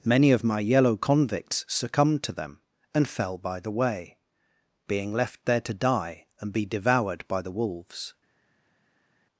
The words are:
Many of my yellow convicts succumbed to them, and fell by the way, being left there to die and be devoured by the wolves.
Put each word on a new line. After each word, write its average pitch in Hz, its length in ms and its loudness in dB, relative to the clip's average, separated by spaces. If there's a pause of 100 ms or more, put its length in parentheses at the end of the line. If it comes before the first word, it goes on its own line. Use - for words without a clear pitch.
Many 131 280 6
of 120 120 4
my 110 160 0
yellow 120 380 4
convicts 143 680 0
succumbed 147 560 0
to - 80 -8
them, 78 300 -10 (320)
and 147 140 2
fell 92 300 -4
by 92 220 -6
the 92 100 -8
way, 107 480 -4 (720)
being 101 260 -2
left 117 320 -4
there 120 160 2
to 117 120 -6
die 95 520 -2 (140)
and 104 120 -8
be 107 140 -2
devoured 101 600 0
by 95 140 -2
the 92 100 -8
wolves. 92 640 -6 (1200)